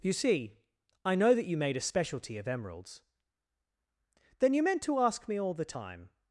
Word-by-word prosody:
'You 190 0 0
see, 135 - 0 0.5
I 190 0 +3
know 225 +6 +7
that 235 - -1
you 170 -2 -3
made 140 -3 0
a - - -2
specialty 140 - -3
of 105 - -11
emeralds.' 95 -8 -8 1.4
'Then 260 +1 +5
you 300 +2 +3
meant 365 -2 +1
to 290 -3 0
ask 240 -1 +1
me 210 -2 -3
all 190 -2 -2
the 160 -1 -6
time?' 90 -8 -12
175 Hz, 190 wpm, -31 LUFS, -, 1.4 s, know